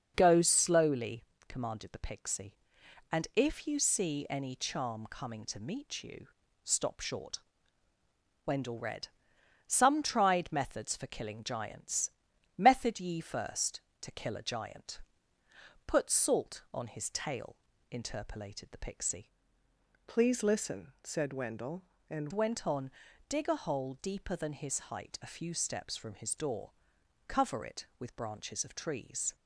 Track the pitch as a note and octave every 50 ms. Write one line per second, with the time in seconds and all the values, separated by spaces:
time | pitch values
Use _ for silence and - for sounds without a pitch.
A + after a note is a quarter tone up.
0 | _ _ _ - F#3 F3 E3+ E3+ F3 - - - - - E3+ E3 D#3+ D#3 C#3+ B2
1 | A#2 G#2+ A2 A2 - _ _ _ - _ - C3 B2 A2+ A2+ G2+ - F#2+ - -
2 | - - G#2+ - _ - - - G2 G#2 _ _ _ _ _ - - - - -
3 | _ _ - D#3+ D#3+ - _ - C4+ D4+ D#4+ - - D#4 D4 C#4+ - - - -
4 | F#3+ E3 D3 C#3+ C#3+ - C#3+ C#3 C#3 C3 B2+ _ - - - E3 C3 A#2+ A2+ A2
5 | A2 - - - D3+ A#2+ A2+ A2 G#2+ - - G2+ G#2 C#3 G#3+ C#4+ D4 _ - -
6 | - - - - - - _ _ _ _ _ _ _ - - - - - - -
7 | - - - G#2 - - - - _ _ _ _ _ _ _ _ _ _ _ _
8 | _ _ _ _ _ _ _ _ _ - C#3+ C#3 B2+ B2 A#2 A2+ A#2 A2 A2 G2+
9 | - - _ _ _ _ _ _ _ _ _ _ _ - - - B3+ C4+ D4 D#4
10 | D4 - - A#3+ G3+ F#3+ F#3 F3+ E3 - E3 C#3+ C3 - - A2+ G#2+ - - -
11 | - - - - A#2 G#2+ G#2 A2+ A2 - B2+ A2+ G#2 - - - - - - -
12 | - - _ _ _ _ _ _ _ _ _ - F#3 C4 C4 - - A#3+ G#3+ -
13 | F3+ F3 E3+ E3 - - - B2 G#2 - - - - - - - _ _ _ _
14 | - - - - - B2 G#2 F#2 A2+ - B2 A2+ G#2 - - - _ - - -
15 | - _ _ _ _ _ _ _ _ _ - - - - - _ _ - - C#4+
16 | - - - - - - C4 E3 A2 - - - - _ - C3+ A#2+ A2+ - A2
17 | - - - - - D#3 C#3 A2 - - - _ _ _ _ _ _ _ - B2
18 | A2 - - G#2+ G2+ - - G#2+ G#2 G2+ - - - - - - - - - _
19 | - - - F2+ - _ _ _ _ _ _ _ _ _ _ _ _ _ _ _
20 | _ - - A3+ A#3 B3 B3 - - G#3 G#3+ G#3+ - - - G2 - C3+ _ _
21 | - - - E3 D3 C3+ C3 C3 B2+ A2+ A2 G#2 A#2 C3+ E3 F#3+ _ _ _ _
22 | _ _ D#3+ D#3 D3+ D3 F#3 G#3 A3 A3 A#3 - - F3+ D3 C#3+ E3 E3 - -
23 | - - - - - _ C4 D4+ D4+ - D#4+ C#4+ - F3+ D3 C#3 C3 C3 C3 -
24 | - F#3+ G3 G3 - - F#3+ D#3+ D#3+ D3+ D3 - D#3+ C#3 - - - - A#2+ F#2+
25 | - - - - - - - - E3 E3+ E3 - - - B2+ G#2 G#2 - - -
26 | - A2+ G2+ - A2+ G#2+ - - D#3 C#3+ A#2 G2+ G#2 - _ _ _ _ _ _
27 | _ _ _ _ _ - - C#4 C4+ - - A2+ - - - - - _ _ _
28 | B2+ A#2+ _ - A#2+ G#2+ G#2+ - - - G#2+ - - - - - - E3 D3 A2+
29 | - - - - - - - _ _